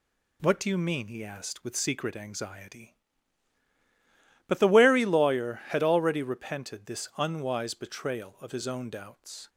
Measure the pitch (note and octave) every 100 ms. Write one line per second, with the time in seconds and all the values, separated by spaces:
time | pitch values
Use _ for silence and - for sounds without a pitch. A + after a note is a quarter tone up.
0 | _ _ _ _ D#3+ F#3+ G3+ F#3+ E3+ D#3
1 | G#2+ A2+ G#2 G2+ - - B2 - - B2+
2 | A#2 G#2 G#2 G2+ G2+ G2 G2 A#2+ A2 _
3 | _ _ _ _ _ _ _ _ _ _
4 | _ _ _ _ - - G3+ G#3+ B3+ B3+
5 | A3+ D#3+ D3 C3 A#2+ A#2 - D3+ D#3 E3+
6 | D#3+ D3+ B2+ A#2+ - D3 B2+ G#2+ G#2 A2+
7 | - - D#3 D#3+ C3 B2 A#2 - - -
8 | C#3+ A#2+ G2 - B2+ B2 A#2+ B2+ A#2+ G#2
9 | G2+ - - - -